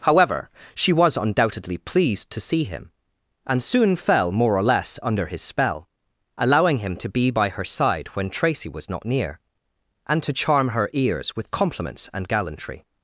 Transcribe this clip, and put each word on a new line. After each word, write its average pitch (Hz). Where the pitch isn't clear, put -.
However, 151
she -
was 165
undoubtedly 104
pleased 147
to 107
see 160
him, 85
and 127
soon 220
fell 113
more 110
or 95
less 107
under 104
his 87
spell, 95
allowing 147
him 98
to -
be 123
by 107
her 95
side 101
when 95
Tracy 160
was 76
not 90
near, 107
and 156
to 147
charm 135
her 110
ears 110
with -
compliments -
and 92
gallantry. 80